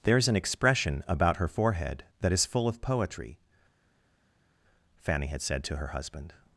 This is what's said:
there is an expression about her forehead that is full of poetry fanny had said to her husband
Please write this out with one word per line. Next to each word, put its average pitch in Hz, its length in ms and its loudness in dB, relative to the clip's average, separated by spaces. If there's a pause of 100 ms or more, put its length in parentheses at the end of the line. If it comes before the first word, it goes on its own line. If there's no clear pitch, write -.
there 113 140 6
is 123 100 4
an 117 80 4
expression 95 720 0
about 85 300 2
her 85 100 0
forehead 82 580 -2 (160)
that 92 100 2
is - 160 2
full 120 200 0
of 117 140 -4
poetry 87 560 -4 (1600)
fanny 71 320 -2
had 71 140 -6
said 67 220 -2
to - 120 -6
her 71 120 -6
husband 69 460 -8 (220)